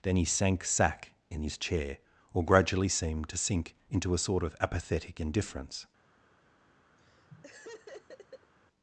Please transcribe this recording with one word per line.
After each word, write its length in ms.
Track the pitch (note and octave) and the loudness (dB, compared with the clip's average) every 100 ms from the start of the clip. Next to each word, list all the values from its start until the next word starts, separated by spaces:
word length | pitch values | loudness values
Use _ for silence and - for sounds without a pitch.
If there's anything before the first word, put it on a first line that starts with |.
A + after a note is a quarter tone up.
Then 120 | F#2+ | 4
he 100 | F#2 | 2
sank 380 | E2 - G2 F#2 | 2 2 2 2
sack 500 | - - F2+ - - _ _ | 0 2 2 0 -18 _ _
in 140 | D2+ | -6
his 140 | D2+ - | -6 -6
chair 400 | - F2 C#2 C2+ _ _ _ | -4 -2 -4 -10 _ _ _
or 100 | F#2+ | -2
gradually 440 | D#2+ F#2+ F2+ F#2+ F#2+ | 8 8 8 2 0
seemed 420 | - E2 D#2+ D#2 | 0 -2 -4 -4
to 80 | F#2 | -6
sink 380 | - F2+ E2 _ _ | -2 -2 -2 _ _
into 220 | F#2+ F2+ | -2 0
a 60 | F2 | 0
sort 240 | - F#2 | 0 0
of 120 | E2 - | -2 -2
apathetic 580 | - F2+ - D#2+ - - | -2 -2 -2 -4 -4 -8
indifference. 680 | D#2 G2+ - C#2 C#2 - - _ _ _ _ _ _ _ _ _ _ _ _ _ _ - C#4 - - A4+ - A4+ _ - - C5 _ _ _ _ | -2 -2 -4 -10 -12 -16 -18 _ _ _ _ _ _ _ _ _ _ _ _ _ _ -20 -20 -20 -18 -18 -16 -18 _ -20 -20 -20 _ _ _ _